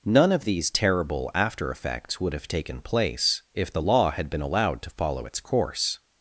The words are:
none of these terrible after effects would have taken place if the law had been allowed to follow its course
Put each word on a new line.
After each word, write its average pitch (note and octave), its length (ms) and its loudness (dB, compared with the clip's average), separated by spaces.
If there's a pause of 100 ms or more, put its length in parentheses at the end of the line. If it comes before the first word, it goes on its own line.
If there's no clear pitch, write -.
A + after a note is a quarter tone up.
none C#3 280 6
of F3 140 0
these F2+ 260 0
terrible D#2+ 640 0
after F#2+ 340 0
effects - 500 -6
would F2+ 140 -2
have D2 140 -8
taken - 340 -4
place - 640 -2 (100)
if F#2 180 -2
the E2 100 -2
law F#2+ 320 4
had D2 180 -4
been D2+ 120 -2
allowed D2 420 0
to E2 80 -12
follow C2+ 360 -4
its - 160 -10
course - 580 -2 (220)